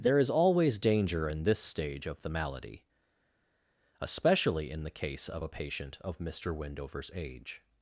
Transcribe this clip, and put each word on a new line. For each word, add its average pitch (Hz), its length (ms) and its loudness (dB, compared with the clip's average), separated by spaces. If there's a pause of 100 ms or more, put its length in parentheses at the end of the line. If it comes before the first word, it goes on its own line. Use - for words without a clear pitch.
'There 127 180 6
is 131 120 4
always 165 480 6
danger 95 500 4
in 78 140 -4
this 107 160 4
stage 73 480 -4
of 78 160 -8
the 80 60 -6
malady, 69 560 -6 (1160)
especially 82 720 2
in 80 100 -6
the 76 80 -6
case - 380 -6
of 80 160 -6
a 76 60 -6
patient 73 520 -8
of 90 180 -8
Mister 82 320 -6
Wendover's 71 640 -8
age. 65 500 -10 (180)